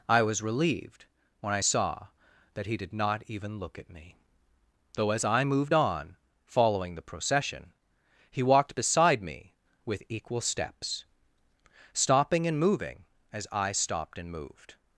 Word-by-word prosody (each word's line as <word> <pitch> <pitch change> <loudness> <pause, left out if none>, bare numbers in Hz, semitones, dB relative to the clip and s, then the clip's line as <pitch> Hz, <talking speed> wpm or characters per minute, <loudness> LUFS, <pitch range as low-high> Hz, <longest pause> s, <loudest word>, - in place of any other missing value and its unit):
I 115 0 +7
was 110 0 0
relieved 125 +10 -2 0.4
when 105 -1 -3
I 100 - 0
saw 100 - +1 0.5
that 105 -1 -7
he 115 0 -2
did 100 +1 -11
not 105 +1 -1
even 105 -1 -9
look 90 - -11
at - - -16
me; 85 0 -21 0.8
though 105 -1 0
as 110 +1 0
I 120 +6 +3
moved 140 +3 +1
on, 90 - +1 0.3
following 100 -7 +1
the 80 - -12
procession, 135 -12 -2 0.6
he 130 - -3
walked 135 +2 +5
beside 145 - +5
me 80 -4 -13 0.3
with - - -5
equal 115 +2 -6
steps, - - -3 0.9
stopping 145 +5 +4
and 160 -3 0
moving 185 +4 0 0.3
as - - -7
I - - -1
stopped - - -2
and 85 0 -11
moved. 75 -5 -14
110 Hz, 150 wpm, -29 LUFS, 100-135 Hz, 0.9 s, I